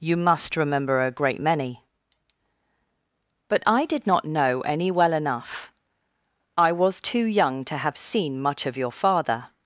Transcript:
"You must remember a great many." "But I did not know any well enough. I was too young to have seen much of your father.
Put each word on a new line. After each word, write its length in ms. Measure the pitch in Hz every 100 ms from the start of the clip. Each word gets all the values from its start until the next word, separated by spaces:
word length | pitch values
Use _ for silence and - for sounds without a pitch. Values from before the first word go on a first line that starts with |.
"You 140 | 160 170
must 400 | 175 170 - 165
remember 480 | 147 143 135 131
a 60 | 131
great 280 | 123 139 -
many." 460 | 151 160 131 123 _ _ _ _ _ _ _ _ _ _ _ _ _ _ _ _ _
"But 140 | 208 -
I 180 | 233
did 220 | 311 302 208
not 180 | 180
know 360 | 151 156 131 127
any 280 | - 151 185
well 240 | 180 170
enough. 580 | 156 151 120 - - - _ _ _ _ _ _ _ _ -
I 140 | 170
was 280 | 170 185 190
too 260 | - 240
young 380 | 226 208 151 131
to 120 | 131 147
have 180 | 147
seen 460 | - - 185 156 131
much 240 | 139 143
of 100 | 139
your 160 | 127 123
father. 600 | - 196 180 147 117 - _